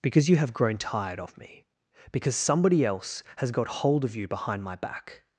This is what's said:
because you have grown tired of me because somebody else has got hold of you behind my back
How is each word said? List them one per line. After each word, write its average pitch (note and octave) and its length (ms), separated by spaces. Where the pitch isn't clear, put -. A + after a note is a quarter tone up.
because D3 260
you F3+ 80
have C#3 180
grown A2 240
tired F#2+ 420
of F2+ 160
me - 300
because B2+ 220
somebody E3+ 520
else F#2+ 360
has B2 140
got A#2 160
hold C#3+ 380
of A2 100
you G2+ 120
behind G2+ 360
my F#2 120
back - 480